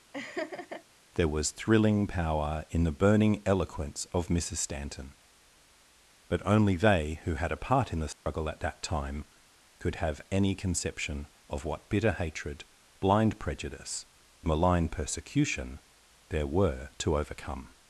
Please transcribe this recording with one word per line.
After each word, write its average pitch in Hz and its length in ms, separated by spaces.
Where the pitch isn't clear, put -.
There 85 120
was 76 240
thrilling 107 560
power 78 640
in 82 140
the 76 120
burning 107 480
eloquence 85 680
of - 180
Missus 85 280
Stanton, 71 540
but 87 160
only 101 320
they 85 480
who 85 120
had 78 160
a 78 60
part 127 360
in 82 60
the 78 80
struggle 78 420
at - 120
that - 200
time 73 420
could - 180
have 78 260
any 98 240
conception 80 720
of 73 140
what 76 240
bitter 107 240
hatred, 76 500
blind 104 380
prejudice - 720
malign 82 440
persecution 69 920
there 78 180
were 71 420
to 78 180
overcome. 71 560